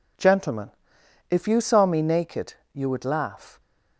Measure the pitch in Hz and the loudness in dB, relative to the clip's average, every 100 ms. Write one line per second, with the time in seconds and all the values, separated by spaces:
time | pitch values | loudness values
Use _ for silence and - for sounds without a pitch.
0 | _ _ 185 190 165 110 104 _ _ _ | _ _ 2 2 0 -8 -10 _ _ _
1 | _ _ _ 175 - 226 - 214 190 160 | _ _ _ -2 0 0 4 4 4 2
2 | 156 165 165 - - - _ 143 135 127 | 0 -2 -2 -8 -10 -14 _ -6 -4 -4
3 | 127 156 120 101 - - _ _ _ | -4 -4 -6 -10 -20 -20 _ _ _